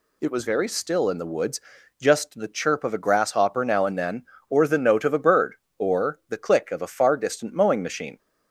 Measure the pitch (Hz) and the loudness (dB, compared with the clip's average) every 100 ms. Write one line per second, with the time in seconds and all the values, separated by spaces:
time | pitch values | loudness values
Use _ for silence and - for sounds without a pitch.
0 | _ _ 151 123 113 113 214 - - 175 | _ _ -4 -4 -2 -2 -2 -6 -4 -2
1 | 110 87 82 80 95 - - - _ _ | 0 -2 -6 -4 -4 -6 -16 -20 _ _
2 | 131 147 - 113 110 - 151 147 131 107 | 2 2 0 -12 -10 -4 -2 -2 -4 -4
3 | 98 104 107 110 101 127 127 101 98 92 | 2 2 2 2 0 0 0 0 0 -2
4 | 87 113 _ - _ 139 151 151 123 139 | -4 -6 _ -20 _ 2 2 4 4 4
5 | 147 147 147 175 73 - _ _ 98 92 | 2 2 4 4 0 -6 _ _ -2 0
6 | 123 - _ 110 - 170 - 87 87 - | -2 -6 _ -10 2 0 2 -8 -8 0
7 | 127 147 117 - 113 135 202 120 85 - | 2 2 -4 -6 -8 0 2 0 -4 -8
8 | 71 - _ _ _ | -12 -14 _ _ _